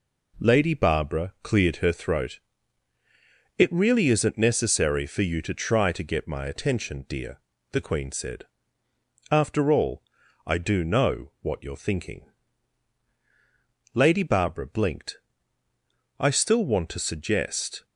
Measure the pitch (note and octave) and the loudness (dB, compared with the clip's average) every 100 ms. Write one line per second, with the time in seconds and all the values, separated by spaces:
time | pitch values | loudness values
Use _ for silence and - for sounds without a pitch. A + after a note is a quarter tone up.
0 | _ _ _ - G#2+ C3 D#3+ D3+ F2+ D#2 | _ _ _ 0 4 6 4 2 2 2
1 | D2+ D#2+ F#2 _ - G#2+ F2 - F2 E2 | 0 -4 -4 _ 0 4 4 2 0 0
2 | - D#2 B1+ - _ _ _ _ _ _ | -2 -2 -2 -10 _ _ _ _ _ _
3 | _ _ _ _ _ - F#3 F3 G#3+ B3 | _ _ _ _ _ 2 2 4 2 4
4 | D#3+ A2 A2 - A2+ A2+ A2+ - D#2 D2 | 4 4 0 2 0 2 -2 0 0 0
5 | C#2+ - G2 E2 - E2 - A2+ F#2+ E2+ | -4 -2 -2 -2 -4 -8 0 2 2 -2
6 | D#2 D#2+ - C#2+ C#2 - D3 B2 - C#2+ | -4 -4 -4 -6 -6 -4 -2 -2 -4 -10
7 | C2+ C#2 A#1+ - _ _ _ - - D#2 | -8 -8 -8 -14 _ _ _ -8 -4 -6
8 | C2+ - C2 A#1+ - _ _ _ _ _ | -4 -8 -10 -12 -16 _ _ _ _ _
9 | _ _ _ D3+ D3+ D3+ C#3+ C#3+ C#2+ C2 | _ _ _ 0 2 0 2 2 2 -4
10 | _ _ _ _ - E2+ F2 G2+ E2 A2 | _ _ _ _ -4 -2 0 0 2 2
11 | A2 A#1+ A#1+ _ D#2 C#2+ C2 C#2 - F#2 | 2 -2 -10 _ -6 -6 -8 -8 -4 -4
12 | - G1+ - _ _ _ _ _ _ _ | -6 -14 -18 _ _ _ _ _ _ _
13 | _ _ _ _ _ _ _ _ _ A#2 | _ _ _ _ _ _ _ _ _ 2
14 | D3 E3+ F3 G2 F2 E2 C#2 - G2+ - | 4 2 2 2 0 -4 -6 -2 -2 -2
15 | - - _ _ _ _ _ _ _ _ | -14 -18 _ _ _ _ _ _ _ _
16 | _ _ C#3 - - A#3 E3+ G2+ D#2+ - | _ _ 0 0 2 2 4 0 0 -6
17 | - D#2 - G#2 C2 - - - _ | -6 -6 0 0 0 -6 -8 -12 _